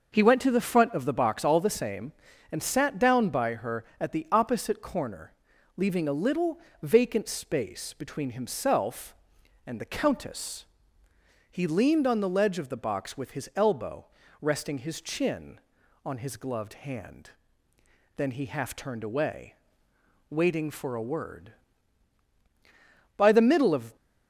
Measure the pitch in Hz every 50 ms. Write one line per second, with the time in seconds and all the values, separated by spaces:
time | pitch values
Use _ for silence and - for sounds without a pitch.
0 | _ _ - 208 208 226 262 240 - 269 240 240 - - - 240 233 185 - 156
1 | 123 147 123 143 127 110 107 - - 147 156 170 170 214 - - 143 107 98 95
2 | 107 147 _ _ _ - - - _ _ - 156 - - - 254 285 277 220 185
3 | 240 254 254 247 226 180 135 131 117 117 117 110 123 120 117 113 - - _ _
4 | 165 151 - 160 160 - 190 220 226 - 254 202 - - 208 - - - - 185
5 | 143 117 98 80 80 - _ _ _ _ _ _ _ _ _ - 185 202 175 185
6 | 160 143 143 147 185 262 302 320 349 339 311 - - - _ _ - 143 214 233
7 | 247 240 - 220 - - - - - _ 170 143 110 - - - - - - _
8 | 151 - - - 143 127 107 123 123 - - - - 269 247 139 98 113 - -
9 | - - - _ _ _ _ _ _ _ _ _ _ - 123 104 - _ - -
10 | - 294 262 - - - - - - - - - - _ _ _ _ _ _ _
11 | _ _ _ _ _ _ _ _ _ _ _ - 180 156 156 185 247 285 330 320
12 | 269 262 240 214 196 185 180 190 208 214 180 185 147 127 135 110 - 113 101 95
13 | - - - - 127 - - 139 - - _ 190 208 220 185 123 104 82 71 -
14 | - _ _ _ _ _ - _ - 151 147 143 - - 147 131 113 160 156 -
15 | _ - - - 277 220 120 87 78 71 60 - _ _ _ _ _ _ _ _
16 | _ 156 135 117 135 139 - - - 131 123 113 107 107 - - - 139 131 110
17 | 90 78 69 62 - - - _ _ _ _ _ _ _ _ _ _ _ _ _
18 | _ _ _ - 147 135 117 139 143 117 101 147 127 - - - - 139 123 113
19 | 113 104 110 143 156 127 - - 62 - _ _ _ _ _ _ _ _ _ _
20 | _ _ _ _ _ _ 147 156 170 180 160 165 156 151 - - - 135 123 113
21 | 110 120 151 160 113 - - - 87 107 - _ _ _ _ _ _ _ _ _
22 | _ _ _ _ _ _ _ _ _ _ _ _ _ _ _ _ _ _ _ _
23 | _ _ _ - 196 214 214 233 226 240 320 349 277 196 156 131 113 113 - _
24 | _ _ _ _ _